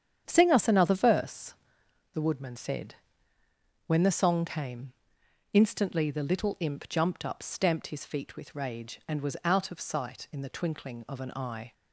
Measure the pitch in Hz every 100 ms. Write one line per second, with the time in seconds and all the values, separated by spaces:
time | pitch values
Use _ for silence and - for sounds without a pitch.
0 | _ _ - - 349 262 - 196 170 190
1 | 247 170 - - - - _ _ _ _
2 | _ 160 156 139 131 120 - 135 - -
3 | _ _ _ _ _ _ _ _ - 165
4 | 190 - 180 170 170 160 135 120 131 _
5 | _ _ _ _ _ 202 214 - 196 170
6 | 151 147 139 185 208 - 160 143 - 165
7 | 170 - 139 - - - 185 160 - 151
8 | - 143 - - 147 143 135 117 113 -
9 | - 151 139 - 170 190 - 170 - 147
10 | 123 127 - 139 139 - 170 156 143 120
11 | 117 131 131 - 127 113 117 _ _